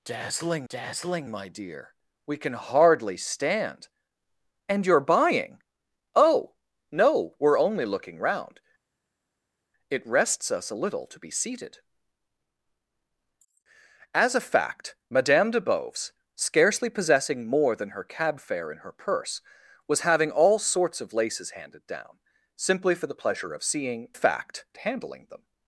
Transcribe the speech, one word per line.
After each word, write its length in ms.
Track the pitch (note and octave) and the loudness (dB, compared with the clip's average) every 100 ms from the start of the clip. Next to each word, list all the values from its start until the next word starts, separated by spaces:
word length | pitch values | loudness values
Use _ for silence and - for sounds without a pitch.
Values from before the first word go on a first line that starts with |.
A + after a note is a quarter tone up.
"Dazzling 640 | - A#2+ - - E3+ D#3+ B2+ | -10 -10 -8 -6 -4 -6 -6
dazzling, 640 | B2 B2 - F3 F3 C3 | -12 -10 -8 -6 -6 -6
my 180 | G#2+ G2 | -10 -10
dear. 460 | F2+ F#2+ D2 - _ _ _ - | -12 -12 -12 -16 _ _ _ -8
We 120 | D3 | -6
can 160 | D3 | -6
hardly 640 | A#2 - C3 E3+ D3 G#2+ F2+ | -8 0 6 6 6 0 -6
stand." 720 | - - C#3+ G#3+ B2+ C2+ - _ _ _ _ _ _ _ - | -8 -4 -2 -2 -4 -10 -20 _ _ _ _ _ _ _ -4
"And 180 | G3+ F#3 | 0 4
you're 200 | D#3 C#3 | 4 6
buying?" 560 | F#3+ E4+ C3 - - _ _ _ _ _ | 4 4 2 -4 -14 _ _ _ _ _
"Oh! 400 | - D#4 - - _ _ _ _ | 6 6 4 -2 _ _ _ _
no, 420 | D3+ B3 C#4 E2+ _ | 2 4 4 -2 _
we're 200 | D3 C3 | 4 4
only 240 | F3 G#3 | 2 0
looking 360 | A2+ G2 - E2 | -2 -4 -6 -4
round. 420 | B2 F#3+ - _ _ _ _ _ _ _ _ _ _ _ _ _ _ | -2 -2 -8 _ _ _ _ _ _ _ _ _ _ _ _ _ _
It 160 | C3 | -6
rests 460 | A#2 C3 A3 - - | 0 0 0 -4 -4
us 180 | F#2 - | -6 -6
a 120 | G#2+ | -6
little 260 | F#3+ D2+ C2 | -6 -6 -10
to 120 | - | -18
be 120 | E2 | -12
seated." 480 | - A3 B3 - - _ _ _ _ _ _ _ _ _ _ _ _ _ _ _ _ _ _ _ _ _ _ - | -8 -8 -10 -14 -18 _ _ _ _ _ _ _ _ _ _ _ _ _ _ _ _ _ _ _ _ _ _ -4
As 220 | D#3+ A#3+ | 2 2
a 60 | B3 | 0
fact, 540 | - A2+ D2 - - - _ | 2 0 0 -10 -16 -20 _
Madame 400 | B2+ C3 D3 A3 | 0 4 4 4
de 120 | A3+ | 0
Boves, 520 | - F2+ B1 - - _ _ | 0 -2 -4 -10 -12 _ _
scarcely 560 | - - D#3+ F3+ G#3 A#3+ | -8 0 4 4 2 -4
possessing 560 | - D#3+ C#3 - C3 A2+ | -4 2 2 2 -6 -2
more 280 | C#3+ C#3 | 2 2
than 140 | G#2+ G2+ | 0 -6
her 140 | G2 | -8
cab 360 | - - D#3+ C#3+ | -12 -4 -4 -4
fare 320 | - F2+ D#2+ | -6 -6 -6
in 80 | D2+ | -10
her 120 | F#2+ | -16
purse, 500 | - - - - - _ _ _ _ - | -10 -4 -4 -4 -12 _ _ _ _ -4
was 140 | D3 | 0
having 280 | E3+ D#3+ D#3 | 2 2 2
all 300 | - F3+ G#3+ | 4 4 4
sorts 420 | - F3+ F3 - | 0 0 0 -2
of 120 | G#2 | -4
laces 380 | A2 A2+ - F2 | -2 -2 -4 -12
handed 360 | F#2+ C#2+ D2+ _ | -14 -18 -20 _
down, 320 | D#2 - _ _ _ _ | -14 -14 _ _ _ _
simply 380 | - - F#3+ F#3 | -8 -2 0 2
for 140 | F3 C#3+ | 0 -4
the 80 | |
pleasure 380 | B2+ A2 G2+ F2+ | -4 -2 -2 -8
of 100 | D2+ | -6
seeing 500 | - D3+ C3 A#2 A#2+ | -4 -4 -6 -8 -12
fact 540 | - A#3 C#2 - - _ - | 0 0 0 -10 -18 _ -10
handling 480 | G#3 - C#2 C2 C2+ | -8 -8 -10 -16 _
them. 200 | - _ _ | -20 _ _